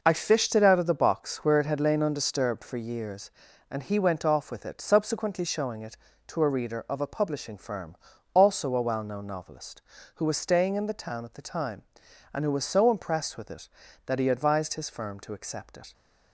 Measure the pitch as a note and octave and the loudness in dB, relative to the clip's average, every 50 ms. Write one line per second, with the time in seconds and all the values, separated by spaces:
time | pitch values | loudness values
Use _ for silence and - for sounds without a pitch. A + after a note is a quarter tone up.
0 | _ E3 D#3+ - - - G#3+ A3 - - - G#3+ G#3 G3 F#3+ F3+ E3+ E3 D#3+ - | _ 4 2 2 4 4 4 4 4 2 4 6 8 8 6 6 4 0 2 4
1 | C3+ A2 G2 - - - - - - D3+ D3+ D3 C#3+ D3 D3+ C#3+ D3 D3+ D3+ D3+ | 4 4 4 2 -4 -12 -12 -2 2 4 4 4 4 2 -2 0 2 2 2 2
2 | D3+ D3+ D3 C#3+ - - - C#3+ C3 B2 A2+ - - - - A#2+ A2+ A#2 A#2+ A#2 | 2 0 0 -2 -4 -2 0 0 0 0 0 -4 -8 -8 -8 -6 -6 -6 -6 -6
3 | A2 G#2 G2 G2+ - - _ _ - - - _ _ _ - C#3 C3+ - G3+ G#3 | -6 -6 -8 -10 -12 -18 _ _ -20 -20 -20 _ _ _ -8 -8 -4 -2 0 2
4 | F#3 F3+ E3 D#3 - D#3 D3+ D3 - - B2 G#2 - G2 - - - - G3+ G#3+ | 2 2 2 2 2 2 2 2 0 -6 -12 -10 -8 -10 -10 -10 2 4 4 4
5 | G3+ - A3+ F#3 - G#3 G3 - F3 - - - C#3+ B2+ A2+ A2 A2 A2 - _ | 4 2 -6 -4 -4 -6 -4 -4 -6 -4 -4 -4 -4 -4 -4 -8 -10 -12 -14 _
6 | _ _ _ _ _ - - E3 D#3 D3 C#3 C3 A#2+ A2 A2+ A2+ - - C#3 C3 | _ _ _ _ _ -8 -2 2 2 2 2 0 -2 -2 -6 -8 -6 -6 -4 -4
7 | C#3+ - - - G#3 F3 D3+ C3 - - G#2+ G2 - - G#2+ G2 F2 D#2+ E2 _ | -4 -8 -2 -4 -2 -2 -2 -8 -8 -12 -14 -14 -10 -8 -8 -8 -8 -10 -14 _
8 | _ - _ _ _ _ _ F#3 G3 G#3 G3 - - C3+ B2+ B2 A#2+ A#2 A2+ A2 | _ -20 _ _ _ _ _ 6 6 6 4 0 -4 0 0 0 0 0 -2 -2
9 | G#2+ G#2 G#2 G2+ G#2 G2+ G2 F#2 F2 - C#2+ B1+ - - - - _ _ - - | -4 -6 -8 -8 -8 -8 -8 -8 -10 -12 -18 -16 -16 -18 -18 -20 _ _ -20 -20
10 | - - _ - D#3+ D#3 D3+ - - - F3+ F3 F#3 F#3+ G3 G#3 G#3 G#3 G#3+ - | -20 -20 _ -2 -2 0 0 -2 0 2 2 2 4 2 0 -2 -4 -4 -6 -8
11 | - E3+ - A#2 A#2 - _ - C#3+ - - E3+ D3 A#2+ G#2 - _ _ _ - | -8 -8 -8 -8 -8 -10 _ -16 -16 -8 -6 -4 -4 -4 -6 -10 _ _ _ -20
12 | _ - - - _ _ - C#3 D3+ D3 C#3 C#3 - - - F#3+ G#3+ A#3+ A3+ F#3 | _ -20 -20 -20 _ _ -6 -2 -2 0 0 -2 -4 0 2 4 4 4 2 2
13 | - - E3 D#3+ D3 - - - G#2+ - D#2+ D2+ - _ _ - - - - _ | -2 -4 -4 -4 -4 -6 -10 -12 -12 -12 -12 -14 -14 _ _ -20 -20 -20 -20 _
14 | _ - C3 B2+ C3 C3 B2+ B2 D3 D3 D3+ D#3 D#3 - - - D3+ - - - | _ -4 -2 0 2 2 2 2 2 2 2 2 0 -2 -6 -8 -8 -10 -8 -8
15 | A2 G#2 G2 G2 - - G#2 G2 - - - G#2 - - - - - - _ _ | -8 -8 -8 -10 -10 -12 -12 -10 -10 -10 -10 -12 -12 -14 -20 -20 -20 -20 _ _
16 | _ _ _ _ _ _ | _ _ _ _ _ _